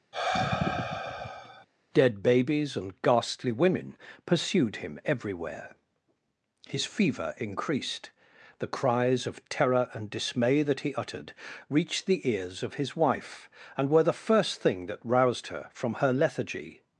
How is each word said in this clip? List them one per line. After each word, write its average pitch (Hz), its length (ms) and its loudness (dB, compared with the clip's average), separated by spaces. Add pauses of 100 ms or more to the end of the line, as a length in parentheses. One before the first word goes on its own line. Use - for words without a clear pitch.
(1900)
Dead 120 280 6
babies 131 520 2
and 95 280 -8
ghastly 120 500 2
women 107 440 2 (280)
pursued 160 520 2
him 76 280 -10
everywhere. 92 720 -6 (920)
His - 200 -4
fever 95 500 0
increased. - 720 -4 (500)
The - 60 -2
cries 123 600 0
of - 240 -10
terror 127 420 2
and 107 160 -8
dismay 123 540 0
that 143 180 0
he 147 140 -4
uttered - 400 -8 (340)
reached 151 380 0
the 185 220 0
ears 92 340 -2
of 110 120 -6
his 139 220 -4
wife, 135 540 0 (260)
and 139 140 0
were 160 140 6
the 160 80 4
first - 480 0
thing 92 260 0
that 87 180 -8
roused 123 440 2
her 73 260 -10
from 117 220 -4
her 131 180 2
lethargy. 123 680 -2 (160)